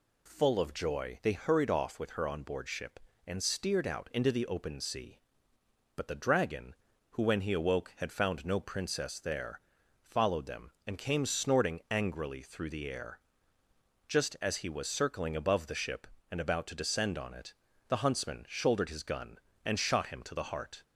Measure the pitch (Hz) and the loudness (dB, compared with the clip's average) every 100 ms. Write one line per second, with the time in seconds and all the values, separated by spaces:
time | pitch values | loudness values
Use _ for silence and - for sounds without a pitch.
0 | _ _ - - 143 107 78 - 82 71 | _ _ -20 4 4 6 0 0 -2 0
1 | 64 64 110 98 - 160 131 80 67 - | -4 0 0 2 4 4 6 2 2 -4
2 | 78 - 78 76 69 69 65 - 58 - | -8 -2 -2 -2 -6 -6 -6 -8 -8 -14
3 | - _ - 92 - - 196 196 123 73 | -20 _ -8 -2 -2 0 2 2 0 -4
4 | - 120 127 120 113 90 85 69 - 65 | -4 2 2 2 -2 -2 -4 -6 -6 -6
5 | 60 - _ _ _ _ _ _ _ - | -10 -18 _ _ _ _ _ _ _ -10
6 | - 73 117 135 80 73 62 - _ _ | -6 -4 2 2 2 -4 -12 -20 _ _
7 | _ - 110 104 98 90 85 92 - - | _ 0 4 4 4 2 4 4 2 -6
8 | 90 - 98 82 78 98 - 98 90 - | -6 0 0 0 0 0 0 -4 -4 -4
9 | 67 - 85 73 62 - _ _ _ _ | -4 -4 -4 -2 -4 -10 _ _ _ _
10 | _ 117 110 85 65 58 62 _ - 98 | _ 2 4 2 -4 -10 -12 _ -10 -6
11 | 131 147 135 - - 131 95 82 _ 107 | 0 0 2 0 4 6 6 0 _ 2
12 | 101 80 73 67 - - 80 78 71 64 | 2 0 -4 -6 -12 -6 -4 -4 -6 -6
13 | 60 - _ _ _ _ _ _ _ _ | -10 -14 _ _ _ _ _ _ _ _
14 | - 151 143 - 98 - 92 73 69 - | 0 2 2 -2 -2 -2 -4 -4 -4 0
15 | 143 - 82 78 78 98 80 - - 65 | 0 0 -2 0 4 2 2 -6 -4 -6
16 | - - _ 87 80 85 - 80 80 - | -10 -20 _ -4 0 0 -2 -6 -2 0
17 | 107 85 64 62 - - _ _ _ 120 | 0 0 -6 -12 -14 -18 _ _ _ 2
18 | 139 127 - 62 - - 131 110 90 78 | 2 2 -4 -8 -8 2 4 4 0 -4
19 | - 69 60 57 _ _ 107 107 - 117 | -4 -4 -6 -16 _ _ -2 0 2 0
20 | 85 - - 78 76 71 - - _ | 0 -8 -6 -6 -4 -6 -8 -14 _